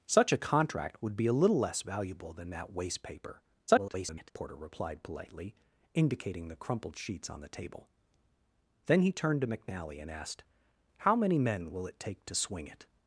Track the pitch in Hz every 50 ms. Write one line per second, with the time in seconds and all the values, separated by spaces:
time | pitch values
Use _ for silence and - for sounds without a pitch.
0 | _ - - 214 247 - - - - - - 151 156 151 - - 73 - - -
1 | - 107 104 101 113 113 120 135 170 208 220 143 107 87 - - - - 98 104
2 | 101 92 92 92 90 82 82 87 87 87 87 85 85 - - 87 90 87 - -
3 | - - 82 - - - - - _ _ _ _ _ - - 101 98 98 - 95
4 | 92 - 80 80 - - _ - 85 - 78 71 78 78 - - 95 80 78 71
5 | - - 80 73 - - - 80 85 101 _ _ _ _ _ _ _ _ _ 165
6 | 160 143 123 - - 101 90 87 82 82 78 - - - 127 107 - 85 80 -
7 | - - 98 85 - - - - - - - - 87 - - - - _ _ _
8 | _ _ _ _ _ _ _ _ _ _ _ _ _ _ _ _ _ - 160 185
9 | 180 190 180 - - 156 151 143 127 113 110 - _ - 92 90 82 76 73 73
10 | 76 80 78 78 73 - - - - _ _ _ _ _ _ _ _ _ _ _
11 | - 196 220 240 220 190 175 147 127 117 107 92 85 80 - 92 92 90 - _
12 | - 110 98 _ _ - 98 - - - 101 85 73 73 - _ - _ _ _
13 | _